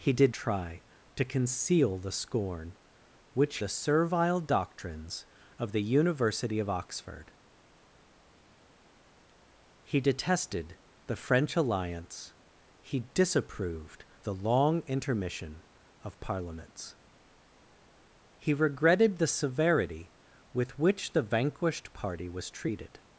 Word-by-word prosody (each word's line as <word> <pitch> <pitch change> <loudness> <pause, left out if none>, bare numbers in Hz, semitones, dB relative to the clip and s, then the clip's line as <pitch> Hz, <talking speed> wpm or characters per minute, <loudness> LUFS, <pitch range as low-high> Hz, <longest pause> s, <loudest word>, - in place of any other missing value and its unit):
He 140 - +3
did 130 -2 +6
try 95 -9 -4 0.4
to 135 - +2
conceal 130 - +2
the 95 +1 -5
scorn 90 -7 -4 0.6
which 145 +3 +2
the 105 - -3
servile 170 - +2
doctrines 85 - -3 0.3
of 120 -4 -4
the 110 -2 +1
University 120 -4 +2
of 105 -2 -2
Oxford. 90 -2 -7 2.5
He 140 - +1
detested 135 - 0 0.3
the - - -3
French 130 +6 +2
alliance. 90 - -2 0.5
He 130 -3 -5
disapproved 100 - 0 0.2
the 100 - -4
long 130 - +3
intermission 105 - -4 0.4
of - - -12
Parliaments. 85 -4 -8 1.4
He 150 - +1
regretted 165 +7 +5
the 165 - +4
severity 135 - +1 0.4
with 125 +3 -3
which 190 +5 +2
the - - +4
vanquished 140 - -1
party 90 -3 -6
was 90 +1 -7
treated. - - -7
125 Hz, 100 wpm, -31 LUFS, 95-150 Hz, 2.5 s, did